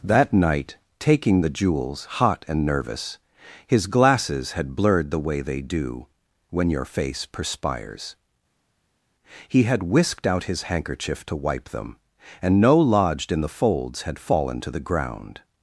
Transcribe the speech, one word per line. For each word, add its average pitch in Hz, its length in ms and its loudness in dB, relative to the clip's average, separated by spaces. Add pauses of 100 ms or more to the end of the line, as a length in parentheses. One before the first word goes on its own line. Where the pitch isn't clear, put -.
That 113 300 2
night, 80 440 2 (200)
taking 123 440 4
the 80 80 0
jewels, 71 560 -2
hot - 440 -2
and 78 160 0
nervous, 67 540 -4 (500)
his 104 180 2
glasses 113 680 2
had 69 260 -6
blurred 90 340 2
the 80 80 -2
way 73 220 -2
they 69 200 -6
do 67 460 -6 (440)
when 87 200 0
your 67 140 -2
face - 420 -6
perspires. 58 880 -8 (1300)
He 131 140 4
had 113 200 2
whisked 107 440 0
out 92 160 0
his - 200 -6
handkerchief 78 640 -6
to - 80 -4
wipe 71 360 -4
them, 55 260 -10 (460)
and 95 180 6
no 131 160 8
lodged 101 560 2
in 80 80 0
the 76 80 -2
folds 67 540 -2
had 78 160 -8
fallen 65 420 -2
to 67 100 -8
the 76 100 -6
ground. 60 600 -6 (220)